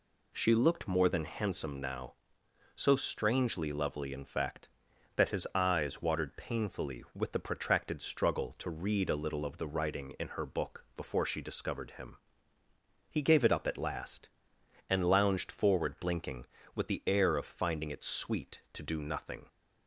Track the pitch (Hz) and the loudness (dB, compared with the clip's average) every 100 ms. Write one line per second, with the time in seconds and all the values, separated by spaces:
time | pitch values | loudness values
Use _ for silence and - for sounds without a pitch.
0 | _ _ _ - - 113 143 175 - 92 | _ _ _ -2 4 6 4 2 0 4
1 | 90 87 80 - 104 90 78 69 67 64 | 4 4 -4 -2 -2 -2 -6 -4 -6 -6
2 | 64 _ _ _ _ _ _ - - 139 | -10 _ _ _ _ _ _ -2 2 2
3 | - - 107 131 127 - 78 71 73 76 | 0 0 2 2 0 0 -2 0 -2 -2
4 | 69 67 69 69 67 - - _ _ _ | -6 -6 -6 -4 -4 -6 -20 _ _ _
5 | _ - 98 98 - 95 92 87 73 - | _ 0 2 2 -2 0 2 2 0 0
6 | 82 80 76 - - 117 104 - 73 62 | 0 0 -2 -6 -4 -2 -2 -2 -4 -4
7 | - 98 107 - - 90 - 92 - 78 | -12 -6 -4 -4 -4 -6 2 0 2 -6
8 | - - 90 78 64 - 90 80 98 104 | -4 2 2 2 -4 -6 -8 -4 0 0
9 | 90 76 76 73 73 76 78 78 78 73 | 2 0 0 -2 -4 -4 -4 -2 -2 -4
10 | 67 67 80 - 71 82 - - _ - | -10 -8 -6 -6 -4 -2 -4 -8 _ -12
11 | - 95 80 80 76 - - 69 - - | -4 -2 0 -4 -6 -6 -4 -6 -8 -12
12 | 64 - _ _ _ _ _ _ _ _ | -14 -14 _ _ _ _ _ _ _ _
13 | _ 151 139 156 117 82 - - 76 65 | _ -2 4 6 6 4 0 -2 -2 -2
14 | - - - _ _ _ _ - _ 95 | -6 -12 -14 _ _ _ _ -20 _ 2
15 | 90 95 101 95 - - 104 92 78 76 | 4 6 6 2 -2 2 4 4 0 -2
16 | 87 85 - 62 64 - - - - 101 | -2 -2 -4 -10 -12 -20 -10 -6 -2 -2
17 | - 101 92 76 - - 87 80 76 71 | 0 2 4 2 -2 -4 -2 -2 -4 -4
18 | - - - 104 67 - _ - 76 80 | -2 -2 -2 -4 -4 -16 _ -12 -4 -4
19 | 73 76 - 60 52 _ _ _ | -2 -6 -6 -12 -12 _ _ _